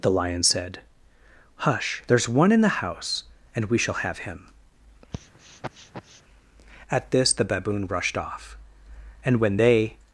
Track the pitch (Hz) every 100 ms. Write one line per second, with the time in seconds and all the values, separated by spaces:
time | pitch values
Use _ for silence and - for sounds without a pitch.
0 | 101 92 90 87 87 101 90 - - _
1 | _ _ - - _ - 156 113 - -
2 | - 120 - 123 185 226 214 - 90 85
3 | - - - - - 123 104 117 - 95
4 | 95 85 107 82 - - _ _ - _
5 | - - - - - - 127 - - -
6 | - - _ - _ - - - - 131
7 | - 131 127 - 104 98 98 104 92 92
8 | - 90 80 - - - - - - -
9 | - - 135 120 110 98 117 117 110 -
10 | _